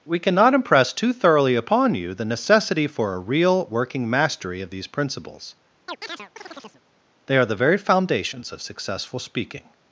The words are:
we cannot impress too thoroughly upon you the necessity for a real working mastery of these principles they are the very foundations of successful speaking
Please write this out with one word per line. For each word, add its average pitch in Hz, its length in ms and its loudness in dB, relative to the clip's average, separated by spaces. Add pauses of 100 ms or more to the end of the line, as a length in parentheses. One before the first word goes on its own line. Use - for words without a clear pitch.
we 165 140 -2
cannot 196 360 4
impress - 400 4
too 240 200 0
thoroughly 147 420 4
upon 220 380 2
you 90 220 -4
the 110 100 -6
necessity 156 640 2
for 107 260 -2
a 92 60 -4
real 170 480 2
working 120 420 -2
mastery 117 520 -2
of 90 100 -10
these 95 160 -10
principles - 680 -8 (1700)
they 135 100 2
are 127 80 4
the 107 100 -2
very 135 220 2
foundations 180 720 -2
of 80 100 -14
successful - 580 -10
speaking - 500 -10 (220)